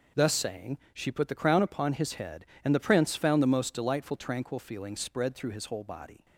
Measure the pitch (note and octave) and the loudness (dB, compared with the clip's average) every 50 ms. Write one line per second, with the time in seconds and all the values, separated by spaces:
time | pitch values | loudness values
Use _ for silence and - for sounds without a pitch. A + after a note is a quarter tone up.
0 | _ _ _ C#3+ D3 D#3 - - - G#2+ F#2 F2+ F2+ A2+ C3+ - _ _ _ - | _ _ _ 4 4 4 4 0 -2 -4 -6 -8 -8 -10 -10 -10 _ _ _ -6
1 | - - - - C#3+ - C3+ - - D#3 D#3 F#3 G3+ F3+ - - C#3+ C#3+ C#3 D3 | -6 -6 -2 -2 -4 -4 -4 0 4 4 6 6 4 2 -2 -4 -2 -2 0 -2
2 | D#3+ - - - G2+ E2+ D#2 E2 - _ - - _ C3+ C#3+ C#3 - - A3 F3 | -2 -4 -4 -8 -8 -10 -10 -14 -16 _ -20 -4 _ 2 2 2 4 6 6 6
3 | D#3 - - - - D#3 D3+ D3+ C#3 B2+ C3 C3 A#2+ - - A#2+ A#2 B2 C3+ C#3+ | 6 2 0 0 2 2 4 4 4 4 4 2 0 -4 -6 -4 -2 -2 -2 -4
4 | C#3 - C#3+ - - - B2 B2+ B2 - C#3 B2+ - - A#2 G2+ G2 G2+ G#2 - | -4 -8 -10 -8 -6 -6 -6 -6 -6 -6 -8 -10 -8 -10 -10 -8 -8 -8 -8 -8
5 | - - _ B2+ B2 C3 B2+ - - A#2+ G2+ G#2+ - - A#2+ G#2+ G#2 G2+ F2 D#2+ | -8 -8 _ -2 -2 -2 -4 -6 -8 -8 -6 -8 -8 -8 -8 -8 -8 -10 -12 -12
6 | D2+ - - - _ _ _ | -12 -16 -18 -20 _ _ _